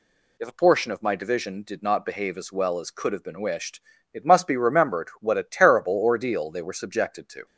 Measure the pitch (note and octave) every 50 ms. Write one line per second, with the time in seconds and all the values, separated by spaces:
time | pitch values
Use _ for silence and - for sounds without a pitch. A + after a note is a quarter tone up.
0 | _ _ _ _ _ _ _ _ A#2 A#2 _ - E3+ F3+ D#3 - - B2 G2+ -
1 | G#2+ G#2+ G2+ F2+ G2+ G2+ B2 A#2 - G#2 F#2+ G2+ G2+ - G2+ E2+ G2+ G#2 G#2 G2
2 | G2 - F2 G2+ G2+ F#2+ F2 F#2 F2+ - F#2+ F#2+ F#2 F2+ F2 F2 D#2+ - _ -
3 | - B2+ G2 F2+ _ F2+ D#2+ F#2 G#2 G2 E2+ D#2+ - - - - _ _ _ _
4 | _ _ - A#2 A#2 D3+ F3+ F3 F3 - C#3 B2 A#2+ A#2 C3+ E3+ D#3+ C3+ F2+ E2
5 | D#2+ - - _ G#2 A2 G#2+ G2 F#2 _ - - F#3 E3 B2+ G#2 F2+ F2+ F#2+ G2+
6 | G#2 A#2 A#2+ A2 B2+ B2+ G#2+ E2+ D2+ D#2 D#2+ F2+ - F2 F#2+ - A#2+ G2+ F2+ A2
7 | G2+ - _ E2+ D#2 _ - C2+ - _ _